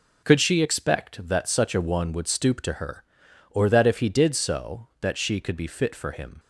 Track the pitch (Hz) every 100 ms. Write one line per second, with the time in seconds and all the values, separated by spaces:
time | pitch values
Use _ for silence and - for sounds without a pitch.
0 | _ _ - 147 - 175 156 - - -
1 | - - 87 92 - - 113 98 82 87
2 | 82 82 82 - 131 123 - 80 73 -
3 | _ _ - - _ 101 104 117 117 -
4 | 110 127 160 139 - 73 60 107 - _
5 | 95 - - 101 - 85 82 - - -
6 | 76 - 65 73